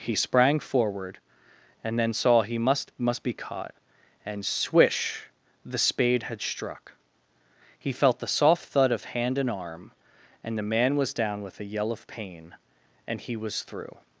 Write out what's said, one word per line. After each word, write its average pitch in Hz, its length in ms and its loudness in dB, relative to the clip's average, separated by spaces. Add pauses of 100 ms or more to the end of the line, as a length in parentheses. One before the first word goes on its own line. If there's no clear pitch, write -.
He 113 140 -2
sprang 131 420 4
forward, 101 600 -2 (640)
and 113 160 0
then 113 120 2
saw 120 300 6
he 110 160 -2
must 123 400 0
must 120 240 0
be 120 120 -2
caught, - 400 -8 (520)
and 104 180 -6
swish! - 880 2 (340)
the 127 140 -6
spade 120 460 2
had 113 180 -10
struck. - 520 -10 (880)
He 139 120 -4
felt 127 280 2
the - 60 -6
soft 156 460 4
thud 135 200 4
of 113 120 0
hand 123 340 -2
and 135 100 0
arm, 92 440 -6 (520)
and 113 140 -4
the 107 60 -2
man 113 320 2
was 139 180 0
down 104 300 -2
with 98 160 -10
a 107 60 -8
yell 107 260 -2
of - 160 -8
pain, 85 480 -12 (500)
and 113 160 -4
he 120 140 -6
was 107 260 -6
through. - 380 -12 (200)